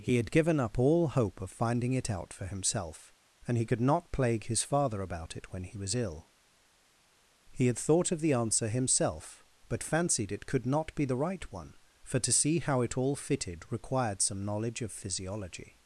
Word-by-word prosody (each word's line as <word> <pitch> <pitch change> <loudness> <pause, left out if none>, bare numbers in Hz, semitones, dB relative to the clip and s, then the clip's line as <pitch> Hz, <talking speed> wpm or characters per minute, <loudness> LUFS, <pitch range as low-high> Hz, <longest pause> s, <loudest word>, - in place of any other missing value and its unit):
He 125 +4 +2
had 120 -2 0
given 160 -1 +4
up 125 -1 -2
all 160 +6 +5
hope 110 -10 -1
of 95 0 -9
finding 120 +3 -1
it 130 -1 -2
out 105 - -6
for 100 - -10
himself, 95 0 -3 0.3
and 120 - 0
he 115 -1 0
could 125 -1 0
not 160 +7 +2
plague 115 -5 0
his 115 -5 +2
father 140 -7 0
about 90 -2 -8
it - - -15
when 95 -1 -9
he 90 +3 -13
was 100 -1 -2
ill. 100 -11 -5 1.2
He 130 - +2
had 120 -2 +1
thought 165 - +3
of 180 - -1
the 160 -2 +3
answer 115 -2 +3
himself, 125 +3 +1 0.2
but - - -4
fancied 155 - +1
it 100 - -8
could 135 -3 -1
not 150 +5 -1
be 150 - 0
the 130 -1 -1
right 180 +4 -4
one, - - -14 0.3
for - - -2
to - - +1
see 145 +8 +6
how 130 -4 +1
it 120 +1 -2
all 135 +2 +1
fitted 95 - -5
required 115 -4 -1
some 100 -2 +1
knowledge 110 +4 -4
of 115 -5 -6
physiology. 95 -1 -7
120 Hz, 200 wpm, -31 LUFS, 105-140 Hz, 1.2 s, see